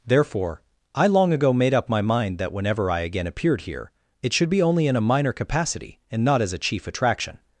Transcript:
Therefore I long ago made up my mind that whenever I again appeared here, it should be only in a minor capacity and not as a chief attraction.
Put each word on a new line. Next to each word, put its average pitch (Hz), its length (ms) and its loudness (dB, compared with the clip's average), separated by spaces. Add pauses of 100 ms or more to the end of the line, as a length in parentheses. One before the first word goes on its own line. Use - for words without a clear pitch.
Therefore 110 560 0 (340)
I 160 120 4
long 190 240 4
ago 139 220 2
made 127 200 2
up 123 140 0
my 110 140 0
mind 104 360 0
that 92 140 -4
whenever 101 400 -2
I 85 100 -2
again 87 260 -4
appeared 131 340 -2
here, 64 300 -12 (300)
it 123 120 -2
should 165 160 0
be 190 120 2
only 170 260 2
in 131 80 2
a 113 60 0
minor 127 320 0
capacity - 680 -6 (120)
and 113 120 -2
not 131 180 2
as 92 120 -2
a 90 40 -6
chief - 300 -6
attraction. - 520 -2 (200)